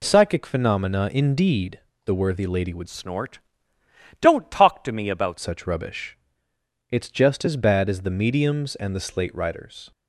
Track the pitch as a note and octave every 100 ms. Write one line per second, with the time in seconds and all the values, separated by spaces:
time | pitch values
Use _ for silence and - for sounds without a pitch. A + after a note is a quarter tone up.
0 | - G3+ G3+ E3 - C3 B2 G2+ F#2+ G2
1 | G2+ C3 C#3+ C#3 F#3+ A#2 F2+ - _ _
2 | - F#2 F#2+ F#2 F#2 F2+ F2+ F2 E2+ -
3 | F#2 F2+ C3 - _ _ _ _ _ _
4 | - - D#4+ D4+ - - G3 - - A2
5 | G#2 F#2 G2 F2 - E2+ - E2+ - -
6 | - - _ _ _ _ _ _ _ A#2+
7 | - - C3+ C#3 F3 D3 G#2+ G2 G2 F#2+
8 | F#2+ F#2 A2+ C#3 D3 D3 C#3+ - G2+ F#2+
9 | - - F#2 - E2+ - - - - _